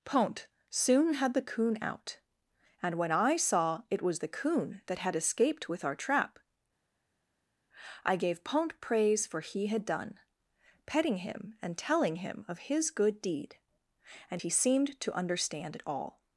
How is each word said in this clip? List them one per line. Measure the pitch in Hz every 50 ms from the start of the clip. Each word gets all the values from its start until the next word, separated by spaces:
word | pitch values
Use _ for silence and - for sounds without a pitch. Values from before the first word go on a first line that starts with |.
| _
Pont | - 294 269 214 151 - - - _ _ _ _ _
soon | - - - - 254 269 311 339 302
had | 269 262 262 247
the | 277 262
'coon | - - - 226 233 220 220
out, | - - - - _ - - - _ _ _ _ _ _ _ _ _ _ _ _
and | - 180 165
when | 170 175 165
I | 160 170 208 262 320
saw | 339 - - 208 175 165 165 165 160 - _
it | 196 -
was | - 180 165
the | - -
'coon | 160 - - - 294 339 262 151 - 190 - _
that | - 185
had | 180 180 185 175
escaped | 160 - - - - 233 302 311 - - -
with | 170 180 -
our | 143 139
trap, | - - - 277 285 - - _ - _ _ _ _ _ _ _ _ _ _ _ _ _ _ _ _ _ _ _ _ _ _ _ _ _ _ _ - - - - - _
I | - 190
gave | 175 180 175 170 170
Pont | _ - 269 - - 214 - _
praise | - - 233 220 214 214 214 214 -
for | - - 160
he | 160 - - 196 196 208
had | 220 226 -
done, | - 160 - - - - - _ _ _ _ _ _ _ _ _ - _ _ _
petting | - - 302 320 330 208 180
him | 180 - - - - 214 - _
and | - 175 170 -
telling | - - 302 339 277 170 160
him | 175 185 - - - - -
of | 175 - -
his | - 277 311 311 -
good | - - 208 214 208 208
deed, | - 196 165 143 - - - _ _ _ _ _ _ _ _ _ _ - - - - _
and | 180 170
he | - 170
seemed | - - - 254 262 269 277 277 277 _
to | - - -
understand | - 180 175 180 180 - - 165 151 175 156 156
it | 156 -
all. | 156 147 135 147 139 - _ _ _ _